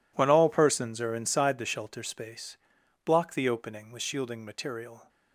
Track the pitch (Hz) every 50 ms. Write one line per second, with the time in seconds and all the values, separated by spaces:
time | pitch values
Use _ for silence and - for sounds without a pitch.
0 | _ _ _ - 135 135 147 160 165 151 - - 156 143 - - 127 113 113 113
1 | 120 117 113 117 113 - - 151 139 139 135 123 117 - - 120 107 107 - 120
2 | 113 - - - 117 113 117 - - - - _ _ _ _ _ _ _ _ _
3 | _ - 160 170 170 - - 151 131 127 120 113 - 113 107 107 107 110 120 117
4 | - - - 139 131 120 120 113 110 107 104 - - 143 123 113 117 120 117 117
5 | - _ _ _ _ _